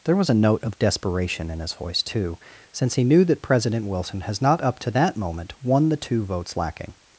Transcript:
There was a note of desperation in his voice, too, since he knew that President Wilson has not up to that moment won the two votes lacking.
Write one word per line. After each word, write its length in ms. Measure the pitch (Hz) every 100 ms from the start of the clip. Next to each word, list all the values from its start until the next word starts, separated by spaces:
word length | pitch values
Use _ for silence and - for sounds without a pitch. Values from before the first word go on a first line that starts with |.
There 100 | -
was 160 | 190 180
a 40 |
note 300 | 110 107 107
of 140 | 107 -
desperation 720 | 107 - 98 90 90 - 82
in 100 | 80
his 140 | 80
voice, 280 | - 82 82
too, 360 | - 113 90 85 - - -
since 220 | - 127
he 100 | -
knew 200 | 123 165 180
that 160 | 151
President 440 | - 131 113 113 104
Wilson 360 | 92 90 98
has 180 | 92 104
not 220 | 135 160
up 180 | 127 -
to 100 | -
that 260 | 127 170 -
moment 360 | 92 85 85 -
won 280 | 123 135 156
the 80 | 151
two 260 | - 117
votes 320 | 98 90 87 -
lacking. 380 | 82 - - - _